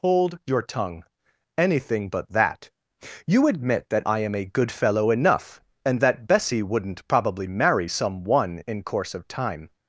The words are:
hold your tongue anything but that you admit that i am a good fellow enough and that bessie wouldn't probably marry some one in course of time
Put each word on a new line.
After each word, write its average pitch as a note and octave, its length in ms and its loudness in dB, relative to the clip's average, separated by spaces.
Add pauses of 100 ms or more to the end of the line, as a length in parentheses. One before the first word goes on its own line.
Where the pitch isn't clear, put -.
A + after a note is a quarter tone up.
hold F3+ 440 2
your B2+ 160 0
tongue F2+ 400 -6 (560)
anything C3 500 0
but F2+ 220 -4
that F#2+ 400 0 (540)
you B3+ 220 4
admit B2+ 420 0
that G#2+ 180 0
i A2 120 0
am G#2 140 -2
a G2+ 120 -2
good A#2 260 0
fellow G#2+ 380 2
enough B2+ 520 0 (220)
and B2+ 160 0
that B2 260 2
bessie D3+ 360 2
wouldn't G2 460 -4
probably G2+ 400 0
marry G2+ 420 0
some F#2+ 360 -4
one F#2+ 440 0
in G#2+ 160 -6
course G2 320 -6
of F2 140 -12
time F2+ 420 -8 (180)